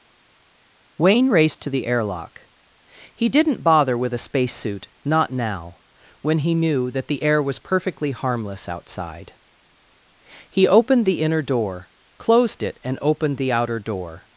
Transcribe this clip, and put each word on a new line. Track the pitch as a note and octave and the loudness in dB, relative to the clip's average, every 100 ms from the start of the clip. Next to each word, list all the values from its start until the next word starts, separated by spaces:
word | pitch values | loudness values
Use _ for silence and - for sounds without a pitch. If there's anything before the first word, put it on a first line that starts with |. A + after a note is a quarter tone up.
| _ _ _ _ _ _ _ _ _ - | _ _ _ _ _ _ _ _ _ 2
Wayne | E3+ A#3 C4 | 4 4 4
raced | F#3+ D#3 - | 4 2 0
to | C#3+ | -4
the | C3+ G#2 | -4 0
airlock. | B2 G#2 F2+ D#2+ - _ _ _ _ _ - - | 0 0 -4 -10 -18 _ _ _ _ _ -20 -20
He | - A3+ | -4 2
didn't | C#4 D#4+ B3 | 2 2 0
bother | D#3+ D#3 C3 A#2+ | 4 4 4 0
with | B2 | -2
a | A#2 | -4
spacesuit | - C3+ B2+ - A2 G2+ - _ | -4 -2 -2 -2 -6 -8 -12 _
not | C#3 D#3+ D3 | -2 0 0
now, | B2+ A2+ F#2+ E2+ E2+ _ _ - _ | -2 -4 -6 -10 -18 _ _ -20 _
when | D3 D#3+ | -2 0
he | D#3 | 2
knew | E3 E3 C#3 B2 | 0 2 0 -2
that | C3 - | -4 -4
the | C#3+ | -2
air | D3+ D3+ | 2 2
was | C#3 C3 | 0 -6
perfectly | - F#3 F3+ - D3 | -2 -2 -2 -4 -6
harmless | B2+ C3 A#2+ G#2+ G2 - | -2 -2 -2 -4 -8 -8
outside. | F2 - - E2+ D#2+ F#2 - _ _ _ _ _ _ _ _ - - - | -10 -10 -10 -10 -12 -18 -20 _ _ _ _ _ _ _ _ -20 -20 -6
He | - F#3 | 2 6
opened | G3+ A3+ C4 | 6 6 2
the | G3 D3 | 2 0
inner | D#3 D#3+ | 0 -2
door, | C3+ B2+ G#2 F2+ - _ _ _ | -2 -2 -2 -6 -14 _ _ _
closed | - A#3 A#3+ - | 2 2 2 -2
it, | G2+ - | -6 -6
and | B2+ B2+ | -6 -2
opened | D3+ D3+ D3 C3+ | -2 0 -2 -2
the | C3 | 0
outer | A#2 A#2+ A2+ | 0 0 -4
door. | G#2+ G2 F2 E2 _ | -4 -6 -6 -12 _